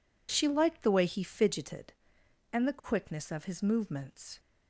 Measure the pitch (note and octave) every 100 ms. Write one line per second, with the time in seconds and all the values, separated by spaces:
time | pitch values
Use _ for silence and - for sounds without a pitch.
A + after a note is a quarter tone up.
0 | _ _ - - D4+ C#4+ D#4+ - A3+ F#3+
1 | F3+ - F3+ - G#3 E3 C#3+ - - _
2 | _ _ _ _ _ A#3 B3+ C#4 - G3+
3 | - D#3 - D#3 F#3+ F3 G3+ A3+ G#3 C#3
4 | C3+ - - - _ _